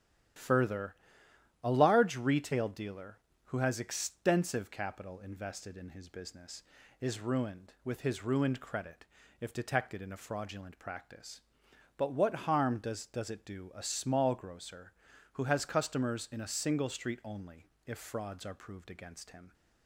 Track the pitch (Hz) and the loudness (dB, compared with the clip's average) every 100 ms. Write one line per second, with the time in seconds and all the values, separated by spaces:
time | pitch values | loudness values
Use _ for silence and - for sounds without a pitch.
0 | _ _ _ - - 127 120 104 98 - | _ _ _ -18 4 4 4 0 -6 -12
1 | _ - _ _ _ _ 120 127 156 220 | _ -20 _ _ _ _ 0 8 10 10
2 | 208 131 123 143 143 131 110 98 104 95 | 6 4 4 4 4 0 0 -2 -8 -8
3 | 95 110 _ _ _ 127 131 113 117 - | -12 -16 _ _ _ 2 2 0 -6 -4
4 | - _ - 175 175 120 98 - 98 - | -6 _ 4 4 4 -2 -4 -6 -6 -6
5 | 98 92 98 95 98 - 101 92 90 92 | -12 -10 -10 -8 -8 -8 -12 -12 -12 -14
6 | 87 92 90 90 87 - _ - - _ | -12 -12 -12 -14 -16 -16 _ -20 -20 _
7 | 127 107 110 131 117 90 95 - 127 120 | -4 -2 0 0 0 -6 -16 -10 -6 -2
8 | 139 117 107 135 139 127 - 110 85 82 | 0 0 2 4 4 0 -2 -6 -6 -16
9 | - - - _ 117 - - 135 - 101 | -20 -20 -20 _ -6 -4 2 2 2 -10
10 | 95 95 - 104 104 101 92 90 - 90 | -8 -10 -6 -6 -4 -10 -12 -12 -10 -10
11 | - - - - _ _ _ - _ - | -12 -18 -16 -18 _ _ _ -20 _ 0
12 | 139 135 208 - - 151 135 117 113 104 | 0 4 4 4 4 6 6 2 -2 -6
13 | - 117 113 110 - 98 92 101 - - | -6 -6 -4 -8 -8 -10 -10 -8 -4 -2
14 | 131 135 131 123 95 87 - 90 92 _ | 2 4 4 2 -6 -12 -14 -16 -18 _
15 | _ - _ - 131 143 - 160 - 139 | _ -20 _ -4 0 0 2 0 2 0
16 | 127 117 - 117 110 - 151 151 131 - | 0 -2 -6 -8 -4 -2 0 0 0 -4
17 | 120 120 110 104 90 82 - _ - 117 | -6 -6 -8 -8 -10 -16 -20 _ -10 -10
18 | - 117 104 92 101 90 - 95 87 90 | -6 -6 -6 -8 -10 -10 -12 -14 -12 -14
19 | 90 85 - 87 90 _ _ _ | -14 -14 -16 -18 -20 _ _ _